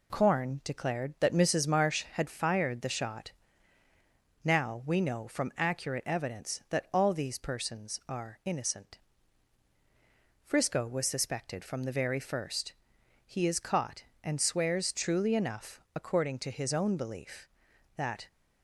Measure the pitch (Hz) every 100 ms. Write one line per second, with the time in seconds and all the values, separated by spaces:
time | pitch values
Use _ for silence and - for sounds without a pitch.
0 | _ - 208 143 127 139 - 143 135 120
1 | 139 - 147 170 175 165 147 156 156 -
2 | - - 156 - 160 190 147 120 127 -
3 | 117 110 - _ _ _ _ _ _ _
4 | _ _ _ _ 156 160 123 113 135 175
5 | 170 117 113 - 131 - 165 175 147 127
6 | - 165 139 110 - - _ 160 - 180
7 | 202 165 135 - - 123 - 113 107 -
8 | - 127 113 113 190 160 120 101 - -
9 | _ _ _ _ _ _ _ _ _ _
10 | _ _ _ _ - 294 285 131 117 131
11 | 131 135 - 117 - 95 - 131 131 131
12 | 127 135 - 131 98 - - - _ _
13 | _ _ _ 196 170 170 - 180 113 -
14 | - _ 165 151 - 175 165 180 180 -
15 | - 175 208 226 160 110 - - _ -
16 | - 180 147 131 143 127 131 151 208 180
17 | 113 104 - - - _ _ _ _ -
18 | 131 110 - _ _ _